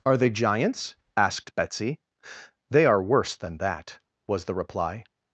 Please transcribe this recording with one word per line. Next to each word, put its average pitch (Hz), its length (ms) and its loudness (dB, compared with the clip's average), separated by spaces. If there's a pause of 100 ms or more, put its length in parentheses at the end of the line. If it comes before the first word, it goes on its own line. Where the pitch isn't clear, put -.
"Are 135 140 4
they 123 140 4
giants?" 113 640 0 (220)
asked - 380 0
Betsy. 110 440 -4 (680)
"They 151 160 6
are 104 160 4
worse 107 340 0
than 85 220 -10
that," 90 420 -6 (280)
was 95 180 -2
the 98 80 -4
reply. 90 500 -6 (300)